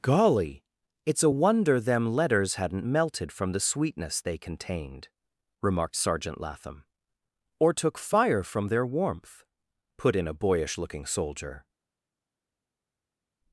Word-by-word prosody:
"Golly! 70 -2 +3 0.4
it's 155 - +2
a 160 - +6
wonder 155 - +4
them 115 -1 +1
letters 100 - +2
hadn't 95 +3 -4
melted 155 +5 -1
from 95 -2 -4
the 100 - -2
sweetness 140 - 0
they - - -5
contained," 80 -5 -10 0.5
remarked 90 -5 0
Sergeant - - -1
Latham. - - -12 0.8
"Or 160 +2 +6
took 160 -1 -1
fire 225 +4 +3
from 105 -2 -4
their 115 +3 +1
warmth," 155 +10 -4 0.5
put - - +2
in 90 -3 0
a 80 - -6
boyish 75 - 0
looking 75 -2 -8
soldier. 75 +2 -5
115 Hz, 125 wpm, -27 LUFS, -, 0.8 s, a